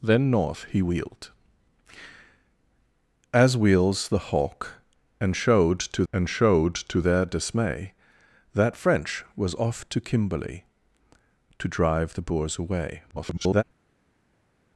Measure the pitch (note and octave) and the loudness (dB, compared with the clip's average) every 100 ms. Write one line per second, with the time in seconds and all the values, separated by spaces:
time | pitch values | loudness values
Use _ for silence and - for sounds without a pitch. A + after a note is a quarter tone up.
0 | A2 A#2 C#3 A#2 D2+ - - G2+ F2+ F2 | 4 4 4 2 0 -4 -4 0 0 -2
1 | - - - _ _ _ _ _ _ - | -4 -12 -20 _ _ _ _ _ _ -20
2 | - - - _ _ _ _ _ _ _ | -20 -20 -20 _ _ _ _ _ _ _
3 | _ _ _ A#2+ B2+ B2+ G#2 F#2+ F#2+ F#2+ | _ _ _ 4 4 4 4 6 4 0
4 | - G2+ - D2+ C#2+ - - - _ _ | -2 -2 0 -2 -2 -6 -16 -16 _ _
5 | _ _ G2 F2+ - A2 E2 F2+ - - | _ _ -4 0 2 4 4 2 -4 -2
6 | F#2 F#2+ F2 - A2+ F2 E2+ E2+ - F#2 | -2 -2 -4 2 4 4 2 -2 -4 0
7 | E2+ F2+ F2+ E2 - A2+ G#2+ C#2+ F#2+ _ | 2 0 0 -4 -4 -2 -2 -4 -10 _
8 | _ _ _ _ _ G#2 A2+ - F#3 A#2+ | _ _ _ _ _ 0 0 2 0 0
9 | - - - - F#2+ E2 A#2 - - - | -2 -10 -12 -4 -4 -2 -4 -4 -6 -6
10 | - A#2+ G2+ E2 - E2+ _ _ _ _ | -2 -2 0 -4 -6 -12 _ _ _ _
11 | _ _ _ _ _ _ F2+ - E2 D#2+ | _ _ _ _ _ _ -6 0 0 2
12 | E2 - F2 E2 D#2+ - F2 F2+ D#2 D#2 | -2 -6 -4 -2 -2 -6 -6 -4 -6 -10
13 | _ D#2 D#2 E2 F2+ G2 - _ _ _ | _ -12 -10 -4 0 0 -2 _ _ _
14 | _ _ _ _ _ _ _ | _ _ _ _ _ _ _